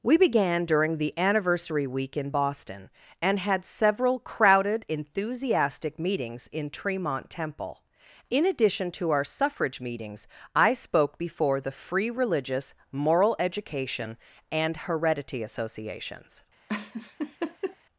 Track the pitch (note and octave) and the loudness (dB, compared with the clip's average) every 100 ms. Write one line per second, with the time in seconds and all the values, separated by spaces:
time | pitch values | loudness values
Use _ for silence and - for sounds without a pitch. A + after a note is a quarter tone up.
0 | G#3+ D#4+ F4+ A3+ F#3 E3+ E3 D3+ D#3 D#3+ | 6 6 6 4 2 0 2 4 4 0
1 | D3+ - F#3 G#3+ F3+ F3 - D3+ C#3 C3 | -2 0 2 2 2 0 0 -2 -2 -4
2 | C3+ D3 C#3 C#3+ C#3 C#3 - G2 F#2+ _ | -4 -4 -2 0 0 -2 -8 -12 -14 _
3 | - - F3+ G3+ F#3+ F#3+ - - G#3+ G#3 | -20 -4 0 0 0 0 0 2 2 2
4 | B3+ B3+ - - G#3 G3 G3 A3 - D3+ | 0 0 -6 4 6 6 4 -4 -4 -6
5 | D3 - G#3+ B3 C4 F#3 C#3+ - D#3 - | -4 -6 -4 -4 0 2 2 0 -6 -2
6 | F3 F#3+ A#2 A#2 - D#3 D3 - G3+ F#3+ | -2 -2 -4 -6 -8 -6 -6 -6 -4 -2
7 | E3+ C3 - - D#3 C#3+ F#2 - _ _ | -2 -4 -6 -8 -8 -6 -12 -12 _ _
8 | - - _ C4 F4+ E4+ G#3+ - F3 - | -20 -20 _ 0 0 4 2 2 -4 -2
9 | E3+ C#3+ C#3+ - C#4+ - C#3 - B2 A#2 | 2 2 2 0 0 0 -4 -2 -8 -8
10 | G#2+ G#2 - - - D#3 F#3 B3 - E3 | -8 -8 -8 -12 -2 4 4 4 2 4
11 | D3 - E3+ - D3 C3+ C3+ - - F#3+ | 2 0 -8 0 0 2 -2 -8 -4 -2
12 | A3 A#3 B3 D#3+ C3 C3 - - _ C3+ | -2 -2 0 0 0 -2 -4 -8 _ -2
13 | D3 E3+ G#3 - F3+ D#3+ - C#3+ C3 - | 2 4 4 2 -2 -2 -6 -6 -4 -6
14 | A2 - - - _ D#3+ D#3+ D#3+ - D#3+ | -8 -10 -18 -20 _ -2 -2 -4 -4 0
15 | D#3+ D3+ - B2+ G#2+ - A2+ - A2 F#2+ | 0 0 -4 -6 -6 -4 -4 -4 -8 -8
16 | - F#2 - - _ _ _ G#3 - A3+ | -10 -12 -12 -12 _ _ _ -10 -10 -14
17 | - _ D4+ _ E4 - F#4+ - _ | -14 _ -10 _ -8 -6 -10 -10 _